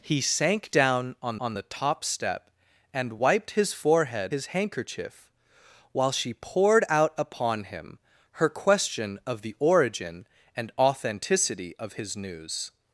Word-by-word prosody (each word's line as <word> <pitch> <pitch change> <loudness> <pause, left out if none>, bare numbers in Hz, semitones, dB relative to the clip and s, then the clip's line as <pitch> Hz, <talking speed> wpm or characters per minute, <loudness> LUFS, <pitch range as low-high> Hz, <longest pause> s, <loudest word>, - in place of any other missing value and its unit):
He 150 -2 0
sank 200 - +2
down 125 -1 +3
on 120 -3 -5
on 120 -3 -4
the 100 - -6
top - - -3
step, - - -3 0.4
and 120 -4 -5
wiped 200 - +3
his 210 -3 +1
forehead 150 - +1
his 140 -2 -4
handkerchief, 210 - -6 0.6
while 130 0 +2
she 130 -2 -1
poured 200 - +4
out 155 0 +4
upon 115 -7 -2
him 95 - -14 0.3
her 160 - +2
question 145 - +1
of 120 -4 -5
the 110 -2 -9
origin 100 - +2 0.3
and 115 -3 -6
authenticity 130 - +1
of 110 -4 -10
his 105 -3 -7
news. 85 -5 -7
130 Hz, 140 wpm, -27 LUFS, 110-160 Hz, 0.6 s, poured